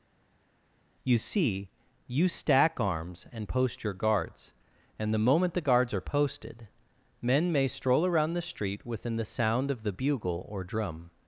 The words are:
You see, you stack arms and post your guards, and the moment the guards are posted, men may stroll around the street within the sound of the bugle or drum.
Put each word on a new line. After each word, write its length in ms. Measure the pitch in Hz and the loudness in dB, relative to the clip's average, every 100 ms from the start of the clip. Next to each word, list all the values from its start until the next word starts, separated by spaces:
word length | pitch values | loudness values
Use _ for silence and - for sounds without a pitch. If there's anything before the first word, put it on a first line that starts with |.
| _ _ _ _ _ _ _ _ _ _ | _ _ _ _ _ _ _ _ _ _
You 120 | 131 117 | 2 2
see, 520 | - 214 143 95 98 _ _ _ - | 4 2 2 0 -6 _ _ _ -4
you 200 | 127 180 | 0 2
stack 540 | - - 135 156 - | 0 4 4 4 2
arms 460 | 104 80 85 90 - | 0 0 -4 -10 -10
and 180 | 117 104 | -8 -2
post 380 | 127 127 - | 0 0 -2
your 80 | 107 | -6
guards, 600 | 95 110 104 85 - - _ _ _ _ - | 0 2 2 0 -10 -18 _ _ _ _ -4
and 140 | 107 | 0
the 60 | 110 | 2
moment 340 | 113 156 180 | 4 4 2
the 80 | 175 | -2
guards 340 | 143 123 123 | 2 2 2
are 80 | 98 | -2
posted, 640 | - 143 143 - - - 110 _ _ _ _ _ | -2 0 0 -4 -12 -12 -18 _ _ _ _ _
men 300 | 120 135 180 | 0 2 2
may 160 | 156 135 | 2 0
stroll 380 | - 131 131 | 0 2 2
around 280 | 180 170 156 | 2 0 0
the 80 | 170 | -2
street 440 | - - 101 101 | -6 -4 -4 -4
within 320 | 120 113 120 113 | -6 -6 -4 -2
the 80 | |
sound 460 | 110 - 110 117 139 | -2 0 0 0 0
of 120 | 123 | -2
the 100 | 107 | -2
bugle 540 | 90 131 135 92 85 - | -2 0 0 0 -4 -4
or 160 | 101 | -6
drum. 460 | 90 107 98 80 85 _ | -4 -2 -2 -6 -12 _